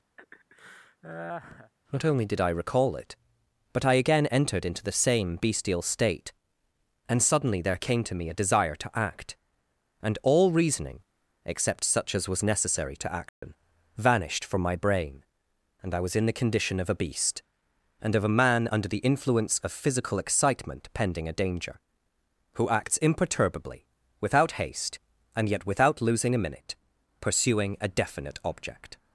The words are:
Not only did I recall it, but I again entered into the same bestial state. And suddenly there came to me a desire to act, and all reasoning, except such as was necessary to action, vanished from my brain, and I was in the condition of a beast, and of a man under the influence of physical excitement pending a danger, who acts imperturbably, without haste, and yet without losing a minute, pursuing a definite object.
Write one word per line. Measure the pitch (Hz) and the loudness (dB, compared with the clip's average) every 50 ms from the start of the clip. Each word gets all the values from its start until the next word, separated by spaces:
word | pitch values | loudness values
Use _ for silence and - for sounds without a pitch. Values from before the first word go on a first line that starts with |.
| _ _ _ - - _ - - _ _ - _ - - - - - _ _ _ - 165 165 165 170 170 170 165 - - - - - _ _ _ _ _ - | _ _ _ -20 -20 _ -20 -20 _ _ -20 _ -20 -20 -20 -20 -20 _ _ _ -18 -14 -12 -10 -10 -10 -10 -10 -12 -16 -20 -20 -20 _ _ _ _ _ -4
Not | 135 - | 0 2
only | 160 147 127 110 | 2 2 2 0
did | 101 104 92 | 0 0 0
I | 92 87 | 2 2
recall | 85 85 - - - 127 135 127 80 | 0 -2 -4 0 2 2 2 2 0
it, | 64 - _ - _ _ _ _ _ _ _ _ _ _ _ _ | -6 -10 _ -20 _ _ _ _ _ _ _ _ _ _ _ _
but | 127 - | 0 2
I | 135 127 | 4 4
again | 131 127 - 156 151 147 | 4 6 4 4 4 4
entered | - - 135 147 - - 90 82 | 4 4 2 2 2 0 -2 -2
into | 90 87 - - | -2 -4 -4 -6
the | 98 | -4
same | - - - 131 120 113 98 87 85 | -2 2 2 4 4 2 2 0 -2
bestial | 85 - 113 104 - - 104 90 87 | 0 0 0 0 0 0 0 -2 0
state. | - - - - 120 107 82 - _ - _ _ _ _ _ _ _ _ _ _ _ _ _ _ _ | -2 -4 0 2 2 2 0 -2 _ -16 _ _ _ _ _ _ _ _ _ _ _ _ _ _ _
And | - 117 123 | 0 2 2
suddenly | - - 160 151 143 127 101 90 | 4 4 2 2 2 2 0 2
there | 85 98 90 | 0 0 -2
came | 87 - - 123 120 110 | -2 0 0 0 0 0
to | - 95 | -2 -4
me | 87 85 | -4 -4
a | 80 80 - | -4 -2 -2
desire | 101 90 117 107 95 80 73 | 0 4 4 4 4 2 -2
to | - - - - | -6 -10 -6 -4
act, | 117 110 85 - - - - - _ _ _ _ _ _ _ _ _ _ _ _ _ | -2 -4 -4 -4 -12 -18 -18 -18 _ _ _ _ _ _ _ _ _ _ _ _ _
and | - 107 107 - | -4 -4 -4 0
all | - 131 143 170 190 185 | 2 4 6 6 4 4
reasoning, | 165 165 170 156 131 - 78 65 64 - _ _ _ _ _ _ _ _ _ | 4 2 2 2 0 -4 -6 -10 -10 -16 _ _ _ _ _ _ _ _ _
except | - 87 - - - - - - | -8 -6 -2 -2 -2 -2 -2 -2
such | - - 117 - - - | 0 0 0 -2 -2 -4
as | 98 - | -2 -2
was | - 92 - - | -2 -2 0 0
necessary | 104 104 - - 90 - - 78 67 71 | 0 0 0 0 0 -2 -2 -2 -6 -6
to | - - 82 | -8 -6 -6
action, | 82 87 - - _ _ - - - _ _ _ _ _ _ _ _ | -6 -6 -8 -10 _ _ -18 -18 -18 _ _ _ _ _ _ _ _
vanished | - 104 123 120 110 85 69 - - - | 0 2 4 4 4 0 -2 -6 -6 -4
from | - - 95 | -2 -2 0
my | 90 87 90 | 0 0 0
brain, | 82 - 101 101 92 82 71 67 69 _ _ _ _ _ _ _ _ _ _ _ _ | 0 2 2 2 2 0 -4 -10 -18 _ _ _ _ _ _ _ _ _ _ _ _
and | - 92 87 | -8 -4 -2
I | 87 | -2
was | 90 90 - | -2 0 0
in | 110 110 | 2 2
the | 113 | 2
condition | 110 - 127 113 107 104 - - 98 95 | 0 2 0 2 2 0 0 0 -2 -2
of | 90 | -2
a | - 101 | -2 -2
beast, | - 92 76 - - - - - - _ _ _ _ _ _ _ _ _ _ _ _ | -2 -2 -6 -4 -2 -2 -2 -2 -6 _ _ _ _ _ _ _ _ _ _ _ _
and | - 113 104 | -2 0 0
of | 110 101 | 2 2
a | 107 107 | 4 4
man | 120 131 127 120 117 117 - | 4 4 4 4 2 0 0
under | 107 107 98 | 0 -2 0
the | 95 110 101 | 0 -4 0
influence | - 127 143 139 - 135 120 113 110 - - - | 2 0 0 2 2 2 2 2 2 0 -2 -4
of | - 95 | -4 -6
physical | - - - 151 131 127 - - - 95 | -8 -2 -2 0 0 0 -2 -2 -4 -4
excitement | - - - - - 139 127 - - - 65 65 - - _ | -2 -2 0 2 2 2 0 -2 -6 -10 -12 -12 -14 -12 _
pending | - 113 95 85 82 80 | -2 -2 0 0 -2 -4
a | 82 80 | -4 -2
danger, | - 98 92 90 87 - - - - _ _ _ _ _ _ _ _ _ _ _ _ _ _ _ | 0 0 0 0 -4 -6 -8 -12 -16 _ _ _ _ _ _ _ _ _ _ _ _ _ _ _
who | - 113 - | -2 0 2
acts | 113 107 - - - | 2 0 0 -2 -2
imperturbably, | - 156 156 160 - 185 - - - 113 90 - 78 - 65 62 - _ _ _ _ _ _ _ _ | 2 2 2 2 2 0 -2 2 2 2 2 2 -4 -10 -10 -14 -14 _ _ _ _ _ _ _ _
without | - - - 143 160 170 - | -2 2 4 4 4 2 0
haste, | - 92 65 - - - - - - _ _ _ _ _ _ _ | -6 -6 -6 -6 -8 -8 -8 -10 -12 _ _ _ _ _ _ _
and | 113 110 104 | -2 0 0
yet | 101 98 - | 0 -2 -2
without | 98 98 - 131 147 151 - | -4 2 4 4 4 4 2
losing | 120 113 117 110 - 123 123 | 0 0 0 2 0 0 0
a | 120 | 0
minute, | 95 76 65 - _ - - _ _ _ _ _ _ _ _ _ | -2 -4 -6 -10 _ -16 -16 _ _ _ _ _ _ _ _ _
pursuing | - 107 - - - 127 113 104 101 98 101 - | -4 -2 0 2 2 2 2 2 0 -2 -4 -4
a | 107 | -6
definite | 98 - - 101 - - - 69 71 - - - | -2 0 -2 -2 -2 -4 -10 -10 -10 -10 -6 -6
object. | 85 80 - - - - - - - - _ _ _ | -6 -8 -6 -12 -14 -14 -14 -20 -20 -20 _ _ _